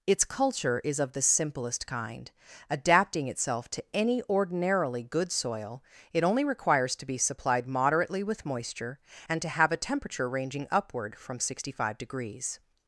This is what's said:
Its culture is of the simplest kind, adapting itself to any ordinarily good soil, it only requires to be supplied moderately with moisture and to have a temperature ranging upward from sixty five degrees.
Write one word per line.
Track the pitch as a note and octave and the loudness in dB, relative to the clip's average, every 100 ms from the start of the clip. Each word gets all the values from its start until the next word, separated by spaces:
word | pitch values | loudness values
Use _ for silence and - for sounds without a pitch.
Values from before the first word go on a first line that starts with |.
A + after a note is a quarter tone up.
| - | 2
Its | G3 | 2
culture | - - C4+ - C#3 A#2+ | 2 2 0 2 0 0
is | D3 C#3+ | -2 -2
of | C3+ | -2
the | C3+ | 0
simplest | - - D#3 C#3+ A#2+ - | 2 2 0 -4 -6 -6
kind, | - B2 A2+ A2+ B2 _ - - - | -4 -6 -6 -10 -14 _ -20 -20 -6
adapting | D3 F3 E3+ G3 E3 C3 | -2 6 6 6 -2 -4
itself | - - A#2+ - | -4 -2 -2 -4
to | - - | -10 -4
any | G3 A3+ B3 - | 0 2 0 2
ordinarily | G3 F#3+ F3 F3+ G3 D3 B2 | 2 2 0 2 2 2 -2
good | A#2+ C#3+ A#2 | -2 0 0
soil, | - B2 A2 G#2 B2 _ - - | -2 -2 -4 -8 -12 _ -20 -2
it | E3 | 2
only | E3+ A#3+ | 4 4
requires | C#4+ B3+ - C#3+ B2+ | 2 0 4 4 4
to | - | -2
be | C3+ B2+ | -6 -2
supplied | - B2+ C3+ B2 B2 | -2 0 2 0 0
moderately | C3 C3+ D#3+ - F#3+ | 2 4 4 0 -2
with | G3+ G#3+ | -4 -4
moisture | D3+ B2 A2+ - A#2 C#3 _ - - | -4 -4 -6 -8 -10 -10 _ -20 -6
and | E3 | -4
to | D#3+ | -4
have | D3+ D#3+ | 4 4
a | E3 | 4
temperature | - C#4+ - - B2+ | 0 -2 -4 -4 -2
ranging | C3 C3 C#3+ C#3+ | -2 -4 -6 0
upward | G3 - B2+ G#2+ - | 0 0 -6 -6 -10
from | - B2 | -10 -6
sixty | - C3+ - | -6 -6 -10
five | - A2 G#2+ | -4 -4 -4
degrees. | A#2+ C3+ A2+ A2+ - - _ _ | -8 -6 -8 -8 -8 -10 _ _